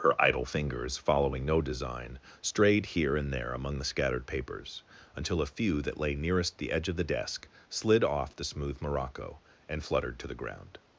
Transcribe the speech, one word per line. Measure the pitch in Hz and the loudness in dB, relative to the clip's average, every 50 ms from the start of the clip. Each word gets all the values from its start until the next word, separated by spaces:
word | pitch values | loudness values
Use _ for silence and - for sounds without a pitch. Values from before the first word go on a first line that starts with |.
Her | - 76 - - | 6 4 6 6
idle | 69 69 65 64 | 4 4 4 2
fingers, | 65 - - 76 73 71 64 60 62 64 64 | -2 0 0 0 0 0 -2 -4 -4 -6 -6
following | - - - 73 71 71 67 65 65 65 | -2 0 2 4 4 4 2 0 0 0
no | 73 78 82 76 | 2 2 2 2
design, | 67 71 62 67 62 60 60 60 57 64 - - - - - - | 0 -4 -4 -6 -8 -8 -8 -10 -10 -12 -14 -16 -20 -20 -8 -8
strayed | - - - 104 104 104 104 101 | -4 4 6 6 8 8 6 2
here | - - 87 78 67 71 | 0 0 2 2 4 2
and | 76 71 71 67 | 2 0 0 -2
there | 62 58 62 62 | -2 -4 -4 -6
among | 65 67 69 71 67 | -4 -4 -4 -4 -2
the | 65 | -4
scattered | - - - 71 65 64 64 64 | -4 -2 0 0 0 0 -2 -4
papers, | - 80 67 62 - 50 50 - - - - - _ - - - - - | -4 -6 -6 -4 -6 -10 -10 -10 -12 -14 -16 -16 _ -20 -20 -20 -14 -8
until | - 73 - 95 80 | -6 -2 0 0 0
a | 76 | 0
few | 76 - - 117 101 80 73 | -2 -2 -2 0 2 2 0
that | 71 65 - - | 0 -2 -4 -2
lay | 76 76 71 | -2 -2 0
nearest | 71 76 85 92 92 87 - - - | 0 0 2 2 2 2 0 -4 -6
the | 73 55 | -4 -2
edge | 76 82 80 | -2 0 0
of | 95 85 | 0 -2
the | 87 82 | -2 0
desk | 71 71 58 52 - - - - - _ - - _ | 0 -2 -2 -2 -6 -8 -10 -12 -16 _ -20 -18 _
slid | - - - 110 107 113 110 | -8 -2 4 6 6 6 6
off | 73 71 73 67 65 - | 2 2 0 -2 -4 -6
the | - 73 | -8 -8
smooth | - - 76 71 71 69 - | -6 -4 -4 -4 -4 -4 -4
morocco, | - 73 73 69 65 67 - - 50 50 - - _ - - _ _ | -4 -2 -2 -2 -2 -4 -8 -10 -12 -12 -12 -16 _ -20 -20 _ _
and | - 78 76 | -6 -6 -6
fluttered | 71 - 76 67 64 64 62 - | -2 0 0 0 0 0 -6 -8
to | - | -8
the | 65 64 | -8 -8
ground. | 58 60 55 50 50 50 - - - _ _ _ | -6 -6 -8 -8 -10 -16 -18 -20 -20 _ _ _